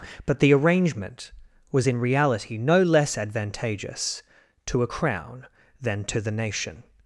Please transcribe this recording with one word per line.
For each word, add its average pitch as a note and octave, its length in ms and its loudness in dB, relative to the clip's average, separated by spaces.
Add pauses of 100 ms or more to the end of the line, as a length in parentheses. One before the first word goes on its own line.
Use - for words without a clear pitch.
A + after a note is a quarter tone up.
(240)
But C#3 140 0
the C#3+ 140 8
arrangement C#3+ 760 2 (400)
was C3 160 2
in B2 120 2
reality B2 600 0
no D#3+ 240 4
less D#3 360 4
advantageous G#2+ 1040 -6 (440)
to B2 160 0
a A#2+ 60 0
Crown A#2+ 640 -6 (340)
than G#2 240 -4
to A2+ 160 -2
the G#2+ 100 -4
nation. G#2+ 520 -6 (220)